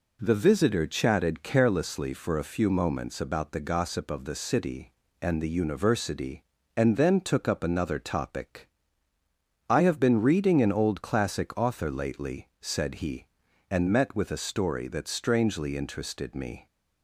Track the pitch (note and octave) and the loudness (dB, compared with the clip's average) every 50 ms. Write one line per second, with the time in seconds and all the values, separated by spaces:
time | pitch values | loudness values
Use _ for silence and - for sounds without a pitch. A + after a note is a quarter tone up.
0 | _ _ _ _ G#2 A2 A2+ G#2 A#2 F#3 A3 G3 E3+ B2 G2+ E2+ D#2+ D2+ - - | _ _ _ _ 2 2 2 4 6 4 6 6 4 2 2 0 -2 -2 -2 0
1 | - A#2+ G#2+ G2+ F2 E2 D#2+ - - - - C3+ B2+ A#2+ F#2+ E2 D2 - - - | 2 2 4 4 2 0 -2 -4 -8 0 2 4 4 4 2 0 -2 -4 -6 -6
2 | C#2+ C2+ C2+ - - F2+ D#2+ D2+ C#2+ - - - A2 G2 G2 F#2 F2+ E2+ C#2 B1+ | -6 -6 -6 -6 -4 -2 -2 -2 -4 -6 -2 0 2 2 2 2 2 0 0 -2
3 | A#1+ B1+ - - E2 C2+ E2+ D#2 D2+ - - E2 D2+ D2+ E2+ E2+ F2 - - F2 | -6 -8 -8 -8 -6 -4 -4 -4 -4 -4 -8 -8 -6 -2 -2 -2 -2 -2 -6 -8
4 | D#2 - D2+ C2+ C2+ D2+ D2 - - - - A#2+ - C2+ B1+ C2 - _ _ _ | -6 -6 -8 -8 -6 -8 -8 -8 -4 -2 -2 -2 -2 -4 -10 -10 -14 _ _ _
5 | _ _ _ _ - F2+ E2+ D#2+ D#2+ D#2+ E2 F2+ F2+ D#2 D2 C2 G2 G#2+ A#2+ - | _ _ _ _ -4 -2 -2 0 -2 0 0 0 0 0 -2 0 2 2 2 2
6 | - - D2+ C#2+ C2+ C2 C#2+ - _ _ _ _ _ _ _ A#2 A2+ A#2 G#2+ G2+ | -2 -8 -6 -6 -8 -10 -10 -14 _ _ _ _ _ _ _ 4 4 4 6 6
7 | D3 F3+ F#3+ F#3+ F3+ - - B2+ - - G2+ - - E2+ F2 F2+ F2+ E2+ D#2 C#2 | 4 4 4 2 2 0 -2 0 0 -2 -2 -2 -2 -2 0 0 0 -2 -4 -6
8 | _ - - E2 C2+ - - C2+ - _ _ - - _ _ _ _ _ _ _ | _ -4 -4 -4 -4 -4 -8 -12 -12 _ _ -20 -20 _ _ _ _ _ _ _
9 | _ _ _ _ _ _ _ _ _ _ _ _ _ - A2+ C#3+ F3 F#3 D#3+ A#2+ | _ _ _ _ _ _ _ _ _ _ _ _ _ 2 4 6 6 4 4 4
10 | C3 B2+ A#2+ A2 G#2 C3 E3 G3 G3 G3 F3+ D3 A#2+ G2+ F2+ G#2+ G#2+ G#2+ G2+ - | 4 4 4 6 4 4 4 4 4 4 4 4 4 4 4 4 2 2 0 -2
11 | - - - A2+ G2+ F#2+ - - E2+ - - - A2+ B2 A#2+ - - D2+ C2 C2+ | -4 0 0 2 2 0 -2 -4 -6 -4 -2 -2 -2 -2 -2 -2 -4 -4 -4 -4
12 | C#2 C2+ - - C#2 C2+ C2 C#2+ - _ _ _ - - - - D#2 C#2 C2+ - | -4 -6 -6 -6 -8 -8 -8 -10 -14 _ _ _ -10 -6 -4 -2 -4 -4 -4 -6
13 | - D#2 C2 B1 - _ _ _ _ _ _ _ _ _ G2 F2+ F2+ F2+ G#2 B2+ | -6 -6 -6 -8 -12 _ _ _ _ _ _ _ _ _ 0 2 2 4 4 2
14 | C#3 - - G#2+ F2+ - D#2 C#2+ - - - - G2 F2 C#2 B1 B1 B1+ - D2+ | 2 0 0 -4 -2 -2 -4 -6 -6 -6 -2 -2 0 0 -2 -4 -6 -6 -8 -8
15 | - - - - - B2+ A#2 A#2 A#2 G#2+ F#2 E2+ D2+ C#2+ C#2+ C#2 C#2+ C#2 - D#2+ | -6 -6 -8 -4 0 0 2 2 2 2 0 -2 -6 -4 -4 -4 -6 -6 -8 -10
16 | D2+ - - - C#2+ A#1+ - C2+ C2 B1 A#1 - _ _ _ _ _ _ _ _ | -10 -10 -8 -8 -10 -8 -8 -8 -8 -8 -10 -14 _ _ _ _ _ _ _ _